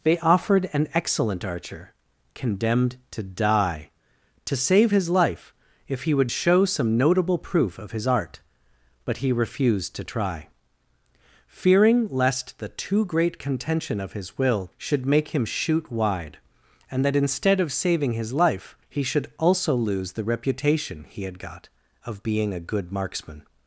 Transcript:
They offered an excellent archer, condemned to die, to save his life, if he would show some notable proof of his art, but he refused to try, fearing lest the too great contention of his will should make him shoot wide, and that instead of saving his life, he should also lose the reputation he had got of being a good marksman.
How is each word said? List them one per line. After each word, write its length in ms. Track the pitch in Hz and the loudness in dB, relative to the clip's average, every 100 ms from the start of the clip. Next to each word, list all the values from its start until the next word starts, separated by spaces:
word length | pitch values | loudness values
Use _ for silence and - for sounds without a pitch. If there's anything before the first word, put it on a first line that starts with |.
They 140 | 156 160 | 2 2
offered 500 | 165 175 - 196 170 | 4 2 4 2 2
an 140 | 143 151 | 0 0
excellent 520 | - - - 113 92 | 0 -2 -2 0 -2
archer, 460 | 95 87 - 87 92 _ _ _ _ | -4 -6 -8 -14 -16 _ _ _ _
condemned 640 | - 127 98 113 120 123 127 _ | -6 -4 0 0 2 2 -2 _
to 100 | - | -10
die, 680 | 98 92 107 107 95 78 78 _ _ _ _ _ | -10 -2 2 2 2 -4 -14 _ _ _ _ _
to 100 | - | -6
save 380 | 135 - 190 226 | -4 2 4 4
his 180 | 202 170 | 2 2
life, 440 | 180 147 80 - _ _ _ - | 2 2 -2 -14 _ _ _ -8
if 140 | 131 | -4
he 100 | 160 | 0
would 180 | 139 127 | 2 2
show 360 | - 170 180 190 | 0 2 4 2
some 320 | - 113 113 | 0 2 4
notable 400 | 143 180 170 175 | 4 4 2 -2
proof 420 | - 175 104 - | 0 0 0 -2
of 120 | 101 | -8
his 140 | 113 117 | -4 0
art, 340 | 120 87 - _ _ _ _ _ _ - | 0 -2 -14 _ _ _ _ _ _ -6
but 120 | 117 | -2
he 140 | 135 | 0
refused 640 | 120 110 - 127 104 87 - | 0 -2 2 2 2 -2 -10
to 80 | |
try, 460 | - 117 98 82 - _ _ _ _ _ _ _ _ _ _ | -8 -4 -4 -6 -12 _ _ _ _ _ _ _ _ _ _
fearing 600 | - 185 185 214 240 214 | -2 4 6 6 4 0
lest 480 | 131 127 131 - - | 0 0 0 -10 -12
the 80 | 104 | -12
too 380 | - - 202 196 | -10 -2 0 2
great 340 | 160 170 - | 0 0 -2
contention 600 | 143 127 - 160 - 104 | -6 -4 -2 -4 -2 -4
of 140 | 95 | -4
his 240 | 107 92 - | -8 -10 -2
will 320 | 131 107 92 _ | 0 0 -2 _
should 280 | - 139 127 | -2 -2 2
make 240 | 147 147 | 0 2
him 160 | 151 113 | -2 -2
shoot 460 | - - 160 160 | -4 -2 -2 -2
wide, 460 | 113 107 92 80 - _ _ _ _ _ | -2 0 0 -6 -14 _ _ _ _ _
and 120 | 131 | -2
that 120 | 139 139 | 2 2
instead 440 | 139 - 196 190 | 0 0 2 2
of 120 | 160 | 0
saving 420 | - 180 170 139 | -2 0 0 0
his 200 | 113 110 | -2 -4
life, 440 | 135 170 95 - - _ | 2 2 0 -8 -20 _
he 120 | 147 | -4
should 260 | 131 147 127 - | 0 -2 -2 0
also 340 | 165 185 - | 2 2 0
lose 380 | 127 110 98 92 | 0 0 -2 -4
the 120 | - | -4
reputation 800 | 104 117 135 127 147 156 - 78 80 | -4 -2 -2 0 0 0 -2 -12 -12
he 160 | - | -8
had 160 | 95 90 | -8 -8
got 300 | 82 85 - _ _ _ - | -14 -14 -20 _ _ _ -10
of 180 | 101 | -6
being 300 | 110 107 104 | -2 0 0
a 60 | 90 | -4
good 320 | 85 107 87 | -4 -4 -2
marksman. 500 | 98 95 - - 76 _ _ | -4 -4 -8 -12 -18 _ _